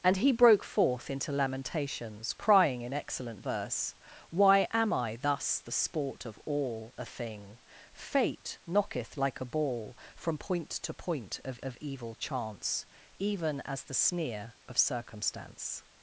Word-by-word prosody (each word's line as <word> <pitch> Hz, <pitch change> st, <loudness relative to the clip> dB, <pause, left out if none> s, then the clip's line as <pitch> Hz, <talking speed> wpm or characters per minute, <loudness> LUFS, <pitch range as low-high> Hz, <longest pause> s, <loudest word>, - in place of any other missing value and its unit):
And 185 Hz, +1 st, +6 dB
he 270 Hz, +8 st, +5 dB
broke 235 Hz, -4 st, +8 dB
forth 125 Hz, +1 st, +1 dB
into 135 Hz, +3 st, -2 dB
lamentations, 135 Hz, -5 st, -2 dB
crying 185 Hz, -, +5 dB
in 120 Hz, +1 st, -6 dB
excellent 125 Hz, -6 st, -5 dB
verse: -, -, -1 dB, 0.4 s
Why 195 Hz, +2 st, +7 dB
am 225 Hz, -1 st, +3 dB
I 115 Hz, -2 st, -1 dB
thus 145 Hz, 0 st, +1 dB
the -, -, -13 dB
sport 140 Hz, -5 st, -1 dB
of 110 Hz, -3 st, -9 dB
all 125 Hz, -6 st, -3 dB
A 125 Hz, -, -6 dB
thing 110 Hz, -2 st, -9 dB, 0.3 s
Fate -, -, -1 dB
knocketh 170 Hz, -, -1 dB
like 135 Hz, -3 st, -1 dB
a 130 Hz, -, -4 dB
ball 125 Hz, -5 st, -2 dB, 0.2 s
From 160 Hz, -3 st, -3 dB
point 175 Hz, -4 st, -3 dB
to 160 Hz, -, -3 dB
point 145 Hz, -, -4 dB
of 130 Hz, -3 st, -6 dB
of 130 Hz, -3 st, -6 dB
evil 130 Hz, -6 st, -7 dB
chance, 110 Hz, -3 st, -2 dB, 0.4 s
Even 170 Hz, -8 st, -1 dB
as 135 Hz, -1 st, -5 dB
the 135 Hz, -, -8 dB
sneer 115 Hz, -, +1 dB
of 125 Hz, -, -12 dB
Circumstance? 120 Hz, -5 st, 0 dB
135 Hz, 145 wpm, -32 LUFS, 120-165 Hz, 0.4 s, broke